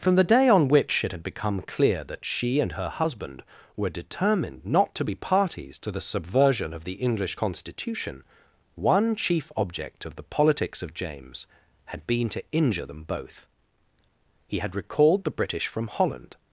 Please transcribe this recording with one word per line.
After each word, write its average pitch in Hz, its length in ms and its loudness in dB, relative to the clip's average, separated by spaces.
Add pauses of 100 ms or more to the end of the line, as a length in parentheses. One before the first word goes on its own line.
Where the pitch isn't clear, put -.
From 185 140 4
the 185 180 6
day 262 160 6
on 180 180 8
which - 380 4
it 92 60 -4
had 85 100 -8
become 98 400 -2
clear 101 440 2
that 76 200 -10
she 123 340 0
and 185 120 0
her 90 180 -4
husband 98 540 -6 (340)
were 98 140 -2
determined 87 760 -2
not 156 300 2
to - 80 -2
be 117 100 -2
parties 180 640 -2
to - 140 -6
the 95 100 -4
subversion 101 720 2
of 82 120 -10
the 92 80 -6
English 107 420 -2
constitution, 90 920 -6 (520)
one 190 420 2
chief - 400 0
object 82 480 -4
of 80 100 -8
the 76 80 -12
politics - 580 2
of 80 120 -6
James 71 540 -8 (400)
had - 200 -10
been 120 220 2
to 101 140 -4 (100)
injure 120 320 2
them 78 180 -12
both. 78 420 -8 (1040)
He 101 120 -4
had 92 140 -4
recalled 151 520 2
the 143 100 -4
British - 320 -4
from 113 220 -6
Holland. 67 480 -4 (160)